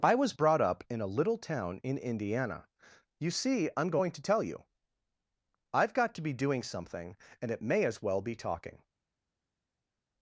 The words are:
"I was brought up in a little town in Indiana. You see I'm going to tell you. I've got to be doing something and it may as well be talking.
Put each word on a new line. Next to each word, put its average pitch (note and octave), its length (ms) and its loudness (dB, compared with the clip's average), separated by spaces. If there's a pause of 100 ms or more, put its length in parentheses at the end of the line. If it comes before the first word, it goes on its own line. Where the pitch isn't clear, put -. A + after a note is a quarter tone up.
"I F3+ 120 8
was C4 180 2
brought D#3 300 4
up A#2+ 280 2
in A#2 120 -4
a G2 120 -2
little F#3 240 2
town G#2+ 460 -4
in C3+ 140 -2
Indiana. A2 720 -4 (500)
You E3 120 -2
see A#3 440 0
I'm D#3+ 140 0
going F3 240 0
to - 80 -14
tell G3+ 200 2
you. F2+ 220 -6 (1080)
I've F#3+ 200 4
got A#3 220 2
to E3+ 60 -8
be D#3 100 -2
doing C3+ 320 0
something F2+ 540 -8 (240)
and A#2 100 -4
it G#2+ 100 -4
may E3+ 220 2
as A#2 180 -2
well G2 200 0
be A2 160 -6
talking. - 460 -6 (1400)